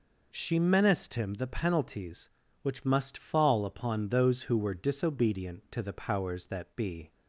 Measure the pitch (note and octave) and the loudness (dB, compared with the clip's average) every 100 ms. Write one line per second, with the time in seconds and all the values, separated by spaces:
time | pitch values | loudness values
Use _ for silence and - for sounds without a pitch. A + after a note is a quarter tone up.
0 | _ _ _ - - E3 F3 F#3+ G#3 E3+ | _ _ _ -10 -2 2 4 6 6 4
1 | - - G2+ G2+ C3 - E3+ E3+ B2+ G#2+ | 0 -4 -2 -2 -4 -2 0 0 0 -6
2 | F2 E2 - _ _ _ C#3 B2+ C3 C3+ | -8 -10 -14 _ _ _ -6 -2 0 2
3 | B2+ - - D#3 D3+ A2+ G2+ - B2 A2 | 0 -12 -2 2 4 4 0 -4 -4 -2
4 | G#2 B2 B2+ B2 - A#2 G#2 F#2 C#3 C#3 | 0 4 4 2 0 0 0 -2 -2 0
5 | E3+ C3+ A2+ F#2+ F2+ F2 _ - G2 - | -2 2 0 2 -6 -10 _ -6 -6 -6
6 | - G2+ F#2+ F2+ - F#2+ - - G#2 E2 | -2 -2 -2 -4 -6 -8 -8 -6 -4 -6
7 | D#2+ _ | -12 _